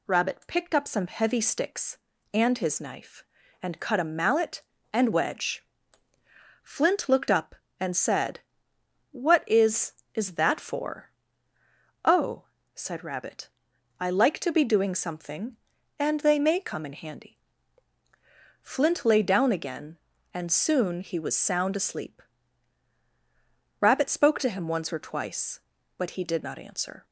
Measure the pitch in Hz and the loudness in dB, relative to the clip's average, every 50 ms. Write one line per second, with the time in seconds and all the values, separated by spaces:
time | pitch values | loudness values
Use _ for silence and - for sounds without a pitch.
0 | _ - 190 175 180 156 - - _ - - 349 349 - - 294 285 - - 220 | _ 2 2 2 2 0 -4 -8 _ -4 -4 -4 -2 2 0 0 0 0 -2 -2
1 | 180 175 - - 226 220 254 233 214 - - - - - _ - - - - _ | -2 -2 -2 0 0 2 2 0 0 -2 -2 -2 -4 -6 _ -10 -10 -10 -12 _
2 | _ _ _ _ _ _ - 214 226 247 247 247 208 156 - - 156 131 131 143 | _ _ _ _ _ _ 0 2 2 2 2 2 0 -2 -2 -2 -8 -10 -12 -14
3 | - - - - _ _ _ _ _ _ _ _ - 180 170 - - - 226 190 | -16 -20 -20 -20 _ _ _ _ _ _ _ _ -6 -6 -6 -6 -2 0 0 0
4 | 165 156 156 160 165 190 262 320 349 - - - _ _ _ _ _ _ - - | 0 -2 -2 0 2 2 2 2 0 -4 -6 -18 _ _ _ _ _ _ 0 2
5 | 254 233 160 170 143 131 120 - - - - - _ _ _ _ _ _ _ _ | 2 4 4 2 0 0 -4 -6 -6 -6 -6 -8 _ _ _ _ _ _ _ _
6 | _ _ _ _ _ _ _ - - - _ _ _ - - - 285 349 403 403 | _ _ _ _ _ _ _ -20 -20 -20 _ _ _ -20 -2 2 2 2 2 0
7 | - - 262 269 269 - 196 160 - _ - _ _ _ _ _ 190 185 180 - | 2 2 2 2 4 2 0 0 0 _ -20 _ _ _ _ _ -4 -2 -2 -2
8 | - - 202 160 127 113 - - _ _ _ _ _ _ _ _ _ _ _ _ | 0 0 2 0 0 -2 -6 -12 _ _ _ _ _ _ _ _ _ _ _ _
9 | _ _ - 240 254 302 349 311 - - 220 226 220 220 220 - - - _ _ | _ _ -14 -4 4 4 4 4 4 4 4 6 6 4 2 -2 -6 -6 _ _
10 | _ _ _ 226 202 180 170 - 156 185 302 - - - - - - - - - | _ _ _ -6 -6 -4 -2 0 2 2 2 0 -4 -8 -6 -6 -6 -6 -8 -10
11 | - _ _ _ _ _ _ _ _ _ _ _ _ _ _ _ _ _ _ _ | -16 _ _ _ _ _ _ _ _ _ _ _ _ _ _ _ _ _ _ _
12 | - - 359 349 - 107 101 - _ _ _ _ _ _ _ - - - 175 160 | 4 4 4 4 4 -2 -4 -8 _ _ _ _ _ _ _ -14 -10 -8 -8 -8
13 | - 156 139 131 - - - - - - _ _ _ _ _ _ _ _ _ _ | -8 -8 -8 -6 -8 -10 -14 -14 -18 -18 _ _ _ _ _ _ _ _ _ _
14 | 185 180 180 190 220 302 - - - 349 294 311 294 220 220 196 196 190 180 - | -2 0 4 4 4 4 4 0 -4 0 2 2 2 4 2 2 2 0 -2 -4
15 | - 175 156 156 - - 151 160 208 262 - _ _ _ _ _ _ _ _ _ | -4 -6 -8 -8 -10 -12 -8 -8 -8 -8 -10 _ _ _ _ _ _ _ _ _
16 | 285 302 311 294 - 302 302 294 285 311 330 381 - - - 156 156 143 143 - | -2 0 0 2 4 4 4 4 4 2 2 0 -2 -4 -6 -6 -6 -8 -10 -10
17 | - 156 147 - - - _ _ _ _ _ _ _ _ _ _ _ _ _ _ | -12 -12 -12 -12 -16 -20 _ _ _ _ _ _ _ _ _ _ _ _ _ _
18 | _ _ _ _ _ _ _ - - - _ _ _ - - - 269 330 349 - | _ _ _ _ _ _ _ -20 -20 -20 _ _ _ -10 0 2 2 2 2 2
19 | - 233 214 214 202 180 190 214 269 262 208 - - 135 127 131 147 151 165 _ | 2 4 4 4 4 4 2 4 4 2 0 0 -4 -8 -8 -10 -12 -14 -16 _
20 | _ _ _ _ _ _ - 180 175 170 - - - - 311 277 214 180 175 175 | _ _ _ _ _ _ -8 -6 -4 -2 -2 0 2 2 2 2 2 2 -2 -6
21 | 185 - - 165 165 143 - - - - 185 175 185 190 190 202 - - - 160 | -6 -4 -6 -4 -2 -2 -4 -2 -2 -2 -2 0 -2 -2 -2 -4 -6 -4 -6 -8
22 | - - _ - _ _ _ _ _ _ _ _ _ _ _ _ _ _ _ _ | -8 -8 _ -20 _ _ _ _ _ _ _ _ _ _ _ _ _ _ _ _
23 | _ _ _ _ _ _ _ _ _ _ _ _ _ _ _ _ - 202 262 - | _ _ _ _ _ _ _ _ _ _ _ _ _ _ _ _ 4 4 6 4
24 | - - - - - 302 294 - - 240 185 190 170 160 160 160 160 - 175 156 | 2 -2 2 4 4 4 4 4 -2 -2 -2 -2 -4 -2 -2 -2 -2 -4 -6 -6
25 | - - - 147 120 101 - - - - - - _ _ _ _ _ _ _ - | -8 -6 -6 -6 -6 -6 -6 -8 -10 -10 -12 -16 _ _ _ _ _ _ _ -6
26 | 180 175 - - 175 - 165 160 - 135 135 - - - - - - - - - | -6 -6 -4 -6 -4 -2 -4 -4 -4 -8 -10 -10 -14 -12 -8 -8 -8 -8 -10 -18
27 | _ _ | _ _